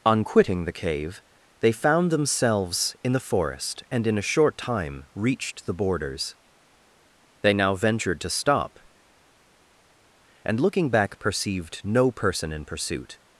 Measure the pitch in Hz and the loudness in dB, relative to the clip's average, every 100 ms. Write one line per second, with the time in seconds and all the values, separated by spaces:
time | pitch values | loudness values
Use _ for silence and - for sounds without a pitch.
0 | 113 110 104 220 196 90 85 - 90 73 | 6 4 6 4 4 0 -2 -4 -4 -2
1 | 78 95 _ _ _ _ 117 113 156 160 | -4 -10 _ _ _ _ 0 2 2 2
2 | 180 156 143 - 123 104 90 90 - - | 2 0 0 0 2 2 0 -4 -4 -4
3 | 123 127 - 104 76 65 - - - 123 | -2 -2 0 0 0 -4 -10 -10 -6 -2
4 | 110 107 98 - 151 - - 117 76 69 | 0 0 0 2 2 2 -4 -4 -4 -8
5 | 71 101 113 135 - - - 87 95 85 | -12 -4 -2 -2 -8 -10 -8 -2 -2 -2
6 | 73 67 - - _ _ _ _ _ _ | -4 -6 -10 -10 _ _ _ _ _ _
7 | _ _ _ _ 104 101 98 95 110 113 | _ _ _ _ 2 4 2 2 2 2
8 | 98 80 90 - - 135 67 - - _ | -2 -4 -4 -2 2 0 -2 -10 -20 _
9 | _ _ _ _ _ _ _ _ _ _ | _ _ _ _ _ _ _ _ _ _
10 | _ _ _ _ - 113 180 196 151 110 | _ _ _ _ -4 0 2 2 2 2
11 | 101 - 107 - 107 92 82 - 101 117 | 2 -2 -4 -2 -4 -4 -6 -10 0 4
12 | 127 - 101 87 80 78 73 76 - 78 | 2 2 -2 -2 -6 -8 -10 -8 -6 -6
13 | 64 - _ | -8 -20 _